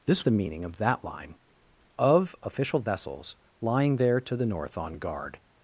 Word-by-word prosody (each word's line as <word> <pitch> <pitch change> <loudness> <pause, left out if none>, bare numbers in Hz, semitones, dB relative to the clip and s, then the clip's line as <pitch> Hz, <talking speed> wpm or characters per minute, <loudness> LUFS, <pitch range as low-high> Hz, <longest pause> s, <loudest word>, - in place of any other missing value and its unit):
This 185 0 +4
the 130 - +3
meaning 95 -7 0
of 85 -1 -10
that - - +1
line - - -11 0.6
of 170 +7 +5
official 135 +3 -1
vessels 100 -6 -3 0.2
lying 135 +5 +3
there 125 -1 +4
to 125 -1 -4
the 125 0 0
north 80 -10 -5
on - - -6
guard. - - -8
125 Hz, 170 wpm, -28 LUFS, 100-135 Hz, 0.6 s, of